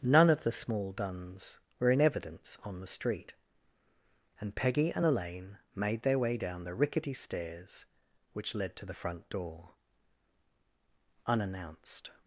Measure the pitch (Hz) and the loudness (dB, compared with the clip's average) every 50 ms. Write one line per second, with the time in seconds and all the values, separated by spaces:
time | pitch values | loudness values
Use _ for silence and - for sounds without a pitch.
0 | - 123 139 156 170 170 156 - - 117 - - - - 113 104 101 95 95 - | 4 8 8 10 10 10 8 6 2 -2 -2 0 -2 -2 -2 -2 -2 -4 -4 -4
1 | 104 95 92 90 90 90 95 98 - - - - _ _ _ _ 123 123 127 139 | -4 -2 -4 -6 -8 -10 -12 -12 -12 -14 -14 -16 _ _ _ _ 4 4 6 8
2 | 147 147 - 92 85 80 80 - _ - - - - 104 95 90 92 90 - - | 6 6 4 2 -6 -6 -12 -10 _ -12 -14 -10 -8 -8 -8 -6 -8 -8 -8 -2
3 | - 123 107 82 - - - _ _ _ _ _ _ _ _ _ _ _ _ _ | 0 0 0 0 -4 -14 -20 _ _ _ _ _ _ _ _ _ _ _ _ _
4 | _ _ _ _ _ _ _ - 110 101 - - - 131 123 143 151 170 - 180 | _ _ _ _ _ _ _ -6 -6 -6 -4 2 0 2 4 4 0 2 0 2
5 | 175 160 139 101 87 87 87 92 92 95 101 - _ _ _ 98 104 104 110 113 | 2 2 2 2 -2 -4 -8 -8 -12 -12 -16 -18 _ _ _ -2 -2 -2 -2 0
6 | - 135 135 135 123 117 123 117 104 90 90 90 87 87 90 104 143 147 - 156 | 0 0 2 2 2 0 0 -2 -2 -4 -4 -6 -6 -8 0 0 0 0 0 -4
7 | - 143 131 - - - 104 87 85 82 82 87 90 - - - - _ _ _ | -2 -2 -6 -6 -6 -4 -4 -6 -4 -6 -8 -12 -12 -12 -14 -14 -14 _ _ _
8 | _ _ _ _ _ _ _ 104 104 - - 107 98 87 - - 98 92 87 - | _ _ _ _ _ _ _ -8 -6 -4 -4 -4 -4 -4 -4 -8 -10 -10 -10 -4
9 | - 92 87 82 - _ - 98 90 82 82 82 85 - - _ _ _ _ _ | -4 -4 -4 -4 -8 _ -4 -4 -4 -4 -8 -10 -16 -20 -20 _ _ _ _ _
10 | _ _ _ _ _ _ _ _ _ _ _ _ _ _ _ _ _ _ _ _ | _ _ _ _ _ _ _ _ _ _ _ _ _ _ _ _ _ _ _ _
11 | _ _ _ _ _ - 120 113 104 95 95 92 87 80 80 _ _ - - - | _ _ _ _ _ 2 2 2 2 -2 -4 -6 -6 -8 -10 _ _ -8 -8 -8
12 | - - - _ _ | -8 -8 -20 _ _